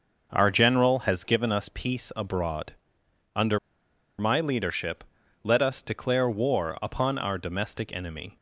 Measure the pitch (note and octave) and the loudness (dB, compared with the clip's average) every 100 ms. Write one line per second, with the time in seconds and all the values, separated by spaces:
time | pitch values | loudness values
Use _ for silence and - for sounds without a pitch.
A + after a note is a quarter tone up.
0 | _ _ _ - G2+ F#2+ A#2 B2+ B2+ B2+ | _ _ _ 2 4 6 4 6 4 2
1 | - F#2 - A2+ A#2 G#2 - - B2+ B2+ | 0 -2 2 2 4 0 -2 -6 -6 -4
2 | - A2+ G2 F#2 E2 D#2 - - _ _ | -6 -6 -4 -2 -2 -4 -8 -16 _ _
3 | _ _ _ G#2+ G#2+ G#2 _ _ _ _ | _ _ _ 0 2 2 _ _ _ _
4 | _ - G#2+ C3+ D#3 B2 F#2 - F2 E2 | _ -4 0 0 0 -2 -2 -4 -6 -8
5 | - _ _ _ G#2 B2 C3+ - - A2 | -14 _ _ _ 2 2 2 -2 -8 -6
6 | - B2+ B2+ G2+ B2+ A#2 E2 - - - | 0 0 0 0 0 0 0 -4 -6 -2
7 | C3 C3+ G2+ F#2+ F2+ F#2 G#2+ - A2+ F2+ | -2 -2 -4 -4 -4 -4 -4 -6 -8 -8
8 | F2+ D#2+ - - | -8 -10 -14 -16